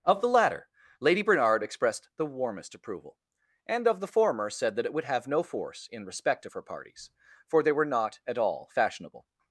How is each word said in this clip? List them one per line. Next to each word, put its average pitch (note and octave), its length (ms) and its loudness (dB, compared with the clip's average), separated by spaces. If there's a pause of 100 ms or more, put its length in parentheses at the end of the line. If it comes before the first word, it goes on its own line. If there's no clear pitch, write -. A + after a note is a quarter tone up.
Of G3 180 4
the B3 60 0
latter, A3+ 400 2 (320)
Lady F3 220 4
Bernard B2+ 400 4
expressed - 560 -2
the D#3+ 80 -2
warmest B2+ 480 -8
approval; E2+ 460 -14 (480)
and A#3 200 0
of G#3+ 120 2
the G3 80 -6
former, D#3+ 440 2
said A2 260 -2
that A#2 100 -2
it C3 80 -6
would D3+ 100 -4
have B2+ 240 -4
no D3+ 160 0
force F#2+ 480 -10
in G#2+ 160 -12
respect - 400 -4
of - 80 -14
her F2+ 100 -10
parties, - 480 -16 (360)
for D#3 160 4
they D3+ 100 4
were D3+ 120 2
not A#2 420 -2
at A#2+ 100 -6
all F2+ 380 -2
fashionable. F2 520 -2 (240)